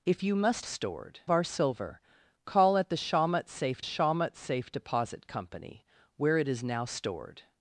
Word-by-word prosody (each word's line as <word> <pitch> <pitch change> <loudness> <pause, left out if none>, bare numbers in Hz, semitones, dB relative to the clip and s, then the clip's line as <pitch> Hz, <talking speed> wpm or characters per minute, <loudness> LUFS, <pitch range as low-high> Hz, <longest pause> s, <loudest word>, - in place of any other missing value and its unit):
If 180 +1 +1
you 200 +1 +2
must 220 +4 +2
stored 485 +3 -7
our 170 0 +5
silver, 135 -5 -2 0.5
call 195 0 +6
at 190 - +2
the 170 - -1
Shawmut 165 +1 +1
Safe 130 -1 -4
Shawmut 165 +1 0
Safe 125 -1 -4
Deposit 120 -2 -4
Company, - - -11 0.3
where 155 +2 +3
it 155 -3 +2
is 125 -3 -2
now 120 -1 -2
stored.' - - -7
165 Hz, 160 wpm, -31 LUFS, 130-190 Hz, 0.5 s, call